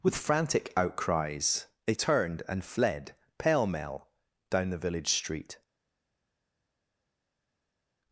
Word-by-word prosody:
With 185 - +3
frantic 155 0 +1
outcries 80 -5 +1 0.2
they - - +2
turned 85 -1 +1
and 95 -1 -4
fled 70 -4 -1 0.2
pell 155 -9 +3
mell 75 -6 -6 0.4
down 95 0 +1
the 90 - -4
village 85 -3 -3
street. 75 -1 -1
85 Hz, 95 wpm, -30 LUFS, 75-95 Hz, 0.4 s, With